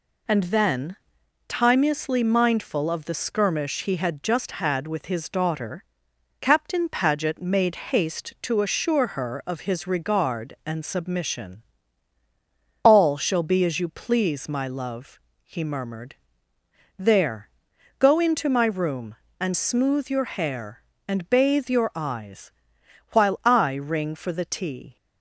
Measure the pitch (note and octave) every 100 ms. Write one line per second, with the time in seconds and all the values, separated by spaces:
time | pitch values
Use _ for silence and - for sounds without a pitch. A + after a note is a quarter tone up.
0 | _ _ - G#3 F3 A3 G#3 B2+ D3+ F#3+
1 | _ _ _ _ _ - A#3+ B3+ D4 D4
2 | - B3+ A3+ A#3 A#3 A3+ - D3 D#3 E3
3 | D3+ E3 - - G3+ D#3 C#3+ - - F3
4 | F3+ D3 - B3 - - E3+ C3+ D3+ D#3+
5 | - F3 - F#3+ F3+ D3 A2+ E3 _ _
6 | _ _ _ _ - D#4 - F4+ E4+ -
7 | E3+ D3 D#3 D#3+ F3+ G3 F#3 - - A#3+
8 | D#3+ - - - - A3 G3+ - - D#4
9 | B3 - B2 B2+ - E3 - F3+ F#3 F3+
10 | D#3+ G#3 C#3+ A#2 B2+ - - D#3+ - F3+
11 | E3+ F3+ D#3+ - F#2+ G2+ _ _ _ _
12 | _ _ _ _ _ _ _ _ A3+ G#3+
13 | D#3+ C#3+ - F#3 D#3+ F#3 F3 D#3 E3+ -
14 | - A#3+ G3 C#3+ - D3 C3 C3 B2+ A#2+
15 | C#3 - _ _ _ F3 D#3 C#3+ A#2+ A2+
16 | B2 - _ _ _ _ _ _ _ -
17 | F#3+ G#3 D3 A2 - _ _ _ _ _
18 | C4+ D#4+ E4+ D#4+ D4 B3 A3+ F#3 E3+ C3
19 | A2+ G#2+ _ _ F#3 F3+ - A#3+ C4+ C#4+
20 | C4 C4+ B3+ - D#3 B2+ G#2+ A2+ _ _
21 | - G3 F3 B3 C#4 C#4+ B3+ B3+ A3+ -
22 | D3 A#2+ G#2 F#2+ - _ _ _ _ -
23 | _ A3+ G3+ G3 A#3+ B3 D3 C3+ C#3+ D#3+
24 | D3+ D#3 - E3 E3+ - F3 B2+ - _
25 | _ _